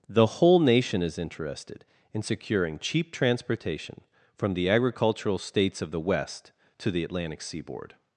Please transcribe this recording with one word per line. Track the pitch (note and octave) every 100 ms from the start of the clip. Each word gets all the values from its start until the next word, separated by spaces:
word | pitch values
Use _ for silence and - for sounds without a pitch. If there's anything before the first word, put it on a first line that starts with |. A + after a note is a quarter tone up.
| -
The | G#2+ A2
whole | - E3+ F3+
nation | D3 A#2+ B2 G2+
is | E2+ E2
interested | D#2+ - D2+ C2+ - - _ _ _
in | G#2+
securing | - A2 - G#2 E2+ D2+
cheap | - D#3+ E3
transportation | - B2+ A#2+ - A#2 G2+ D2+ - - _ _ _
from | _ G#2
the | F2+ F2+
agricultural | A2+ B2 - A2 A2 G#2+ F#2
States | - G#2+ G2 -
of | E2
the | E2
West | E2 E2+ C#2 - - _ _ _
to | A2+
the | F2
Atlantic | D#2 F2+ E2 D2+
Seaboard. | - E2 - B1 G1+ - _